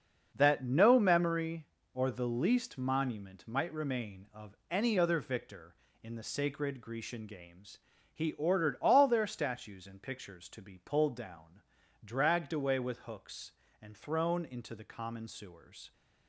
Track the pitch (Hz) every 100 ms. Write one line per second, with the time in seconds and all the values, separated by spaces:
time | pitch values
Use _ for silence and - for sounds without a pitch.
0 | _ _ _ - 143 143 127 139 214 254
1 | 196 170 175 165 165 165 - _ _ 127
2 | 131 113 123 117 175 240 - - 127 135
3 | 135 110 98 95 - 123 170 156 147 127
4 | 110 95 98 107 104 - _ 185 233 202
5 | 170 165 127 123 - 95 82 _ _ _
6 | 113 113 107 - 143 139 143 135 113 117
7 | - 117 107 95 87 87 101 - _ _
8 | _ - 156 - 160 185 156 131 175 262
9 | 277 233 214 - 139 123 - 95 92 95
10 | - 131 - 90 - - 98 92 - 147
11 | 151 120 101 82 80 95 _ _ _ _
12 | 101 123 151 175 156 156 135 135 127 120
13 | - 107 - - - _ _ _ 107 104
14 | - 160 170 175 170 123 - 104 107 -
15 | 113 117 110 - 95 85 76 - - _
16 | _ _